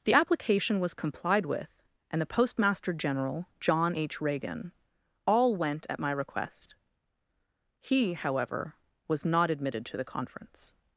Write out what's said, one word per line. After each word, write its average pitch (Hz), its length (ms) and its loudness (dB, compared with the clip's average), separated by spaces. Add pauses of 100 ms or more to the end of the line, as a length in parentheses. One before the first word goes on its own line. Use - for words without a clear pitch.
The - 120 4
application 220 640 2
was 180 140 -2
complied 175 520 0
with, - 240 -4 (400)
and 160 120 -2
the 151 40 0
Postmaster 202 680 0
General, 139 540 -2 (120)
John 165 380 2
H. 156 260 -4
Reagan, 143 500 -4 (540)
all 233 300 4
went 156 340 -2
at 143 80 -4
my 143 140 -2
request. - 640 -6 (1040)
He, 240 340 2
however, 139 640 -4 (320)
was 156 180 -2
not 165 240 4
admitted 139 360 -2
to - 100 -10
the 127 80 -4
conference. - 720 -10 (220)